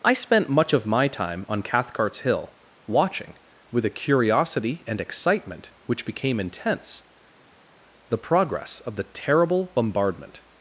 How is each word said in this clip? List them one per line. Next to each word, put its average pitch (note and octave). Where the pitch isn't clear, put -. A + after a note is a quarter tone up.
I A#3
spent A3
much D3
of A2
my A#2+
time F#2
on G#2
Cathcart's A2+
Hill, F#2+
watching, C3
with A#2
a A2
curiosity B2+
and G#2+
excitement F#2+
which -
became B2
intense, -
the A2
progress C#3
of G#2
the F#2+
terrible E3+
bombardment. G2